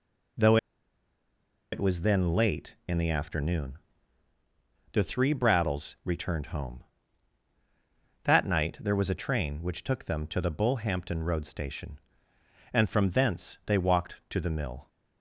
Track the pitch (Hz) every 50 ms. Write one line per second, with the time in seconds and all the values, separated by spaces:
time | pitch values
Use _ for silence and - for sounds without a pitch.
0 | _ _ _ _ _ _ _ 127 107 110 113 113 _ _ _ _ _ _ _ _
1 | _ _ _ _ _ _ _ _ _ _ _ _ _ _ - 113 101 98 90 85
2 | 85 107 101 95 90 85 82 101 117 107 78 80 - - - _ _ - 87 85
3 | 85 82 80 76 73 - - 76 71 82 87 80 71 67 67 - _ _ _ _
4 | _ _ _ _ _ _ _ _ _ _ _ _ _ _ _ _ _ _ - 110
5 | 95 - - 127 127 139 151 123 123 113 95 87 85 78 71 73 - - - _
6 | _ 90 87 82 - - 85 80 73 - 87 76 67 62 60 62 - _ _ _
7 | _ _ _ _ _ _ _ _ _ _ _ _ _ _ _ _ _ _ _ _
8 | _ _ _ _ _ - 151 165 - - 90 80 76 - - - 101 104 104 98
9 | 98 92 90 - - - 135 117 82 71 73 76 82 90 85 - - - 131 -
10 | - - 82 76 76 - - 92 82 87 78 80 104 117 135 117 104 110 92 90
11 | - - 87 82 80 85 85 80 76 - - - 76 69 - - - 73 73 -
12 | _ _ _ _ _ _ _ _ _ _ _ _ - - - 120 110 101 - 110
13 | 98 95 90 127 135 120 - 95 - - - _ _ - 104 98 87 92 90 87
14 | 85 - - - _ _ - 92 80 85 80 78 71 62 62 62 - _ _ _
15 | _ _ _ _